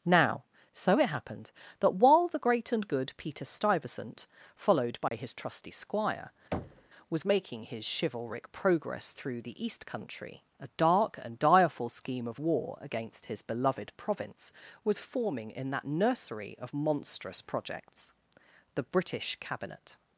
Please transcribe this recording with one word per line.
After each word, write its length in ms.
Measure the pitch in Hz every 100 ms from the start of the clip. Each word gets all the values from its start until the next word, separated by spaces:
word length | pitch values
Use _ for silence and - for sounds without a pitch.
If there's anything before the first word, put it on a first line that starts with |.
Now 380 | 170 175 127 113 _ _ _
so 240 | - - 226
it 100 | 233
happened, 420 | 139 - 110 110 - - -
that 140 | 196
while 340 | 180 247 320 349
the 100 | 302
great 320 | 240 240 -
and 160 | 226 208
good 240 | 135 131 -
Peter 260 | 160 -
Stuyvesant, 800 | 143 - 208 175 127 - 110 - - - -
followed 420 | _ - 165 120 -
by 140 | 151
his 180 | 113 139
trusty 380 | - 123 - -
squire, 600 | - - 208 208 104 - _ _ - - - _ - _
was 160 | 160
making 380 | 190 202 - 117
his 260 | 110 113 -
chivalric 640 | - 165 120 117 113 -
progress 600 | - 196 170 127 127 -
through 280 | - 139 120
the 240 | 117 -
east 220 | 226 - -
country, 560 | 110 - - - - _ _
a 80 | 139 -
dark 400 | 160 185 220 -
and 180 | - 117
direful 520 | 151 185 170 - 120
scheme 360 | - - 127 117
of 140 | 113
war 400 | 160 147 110 -
against 460 | 143 113 113 -
his 160 | - 107
beloved 500 | - 117 131 123 104 -
province 560 | - 196 104 - - - - -
was 140 | 214 208
forming 500 | - 262 220 131 110
in 220 | - 135
that 160 | 135 -
nursery 680 | 151 220 254 - 107 104 -
of 160 | 120
monstrous 680 | 143 151 147 - - 98 -
projects, 720 | - 123 - 92 _ - - _ _ - _ _ _
the 80 | -
British 520 | 127 180 - 113 - -
Cabinet. 600 | - 127 - - - - _